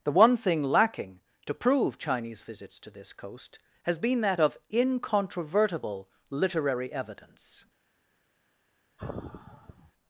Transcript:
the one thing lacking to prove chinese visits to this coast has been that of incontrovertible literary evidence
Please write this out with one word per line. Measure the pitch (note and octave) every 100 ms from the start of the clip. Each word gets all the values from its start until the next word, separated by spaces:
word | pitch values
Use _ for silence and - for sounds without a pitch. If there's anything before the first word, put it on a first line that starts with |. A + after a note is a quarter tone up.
the | -
one | D3+ A3+
thing | B3 F#3+ D#3+
lacking | C#3 D#3+ A3 - F#2+ F#2 _ _
to | -
prove | - A#3+ C#4 F3 -
chinese | - B2+ A#2 A2+
visits | - G#2+ G2 -
to | -
this | G#2 F#2+
coast | - G2+ B2 - - _ _
has | - D#3+
been | A#3 B3+
that | G#3 F3
of | D3+ - _
incontrovertible | A3+ C4 B3+ - G#3 F#3+ - D3+ F#3+ G#3+ E3 A2+ G2 F#2+ _ _
literary | C#3 F3+ F3 C#3+ B2 B2+
evidence | C#3 G#2 G#2 - - - - - _ _ _ _ _ _ _ _ _ _ _ _ _ - - - - - - - - - _